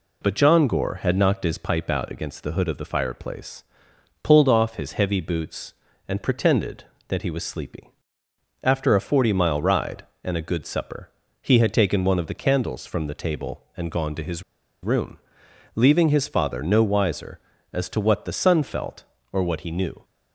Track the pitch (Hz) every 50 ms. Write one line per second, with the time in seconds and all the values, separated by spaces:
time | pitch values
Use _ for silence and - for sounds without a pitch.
0 | _ _ _ _ - 104 101 - 143 147 165 170 151 117 98 73 62 50 - -
1 | - 90 90 95 101 95 101 - - 85 78 - - - 90 82 - - 76 67
2 | - - - 67 78 71 - - - 76 80 95 90 82 76 - 78 - - 73
3 | 67 64 60 _ - - 50 - - - - - _ _ _ _ _ _ _ _
4 | _ _ _ _ - - 151 151 143 135 131 - - 110 - - 73 69 - -
5 | 104 95 101 92 85 - 87 82 80 80 - - - - _ _ _ _ _ _
6 | _ - 95 98 - - 127 - - 170 147 104 67 57 53 - - _ _ _
7 | _ _ 95 90 - 90 78 82 - - - 80 71 65 - - - - _ _
8 | _ _ _ _ _ _ _ _ _ _ _ _ - 127 135 - - 135 110 98
9 | - - 147 135 127 113 98 92 90 82 73 76 76 92 98 78 - 50 98 -
10 | - _ _ _ - 92 87 82 80 - 90 82 76 - - 76 - - - -
11 | - _ _ _ _ _ _ _ _ - 120 113 117 107 - 123 104 92 - 95
12 | 92 95 95 90 82 78 90 - - 139 135 135 110 73 64 62 - - - 85
13 | 78 73 71 - - 85 76 69 69 64 64 - _ _ _ - 85 82 80 85
14 | 78 78 76 82 76 78 87 82 - _ _ _ _ _ _ _ - 101 127 123
15 | 76 - - _ _ _ _ _ _ _ - _ _ _ _ 113 117 139 147 170
16 | 170 156 143 147 - - - 95 76 69 - 64 71 85 101 110 113 101 101 104
17 | 98 87 78 - - - 80 - _ _ _ _ _ _ - 90 - - - 107
18 | 98 107 104 - - 85 - - - 185 180 160 143 - - 71 50 50 - -
19 | _ _ _ _ _ _ - 95 90 87 82 78 - 82 82 90 95 82 - -
20 | _ _ _ _ _ _